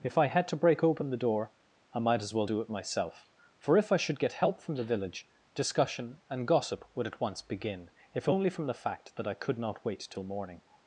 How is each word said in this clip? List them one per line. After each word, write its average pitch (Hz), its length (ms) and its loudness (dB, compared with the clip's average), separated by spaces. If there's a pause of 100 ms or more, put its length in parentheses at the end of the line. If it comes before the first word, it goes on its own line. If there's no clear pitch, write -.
If - 140 0
I 151 100 6
had 175 200 2
to - 80 -4
break 160 280 4
open 147 260 2
the 127 80 -2
door 110 340 0 (420)
I 123 60 -2
might 117 240 4
as 101 100 -8
well 110 140 2
do 107 160 0
it 110 100 -8
myself; - 580 -4 (300)
for 156 180 4
if 202 140 2
I 196 60 6
should 156 240 -2
get 131 140 0
help - 260 0
from 156 160 -6
the 123 80 -2
village, 101 440 -4 (260)
discussion 131 640 -2 (120)
and 127 160 -4
gossip - 380 0 (100)
would 120 120 -2
at - 140 -8
once 95 220 -4
begin, 98 480 -6 (240)
if - 140 -2
only 190 220 2
from 160 180 -6
the 120 60 -2
fact - 420 -8
that 110 100 -6
I 101 80 -2
could 123 240 -2
not 110 260 -6
wait - 240 -4
till - 140 -8
morning. 95 400 -10 (240)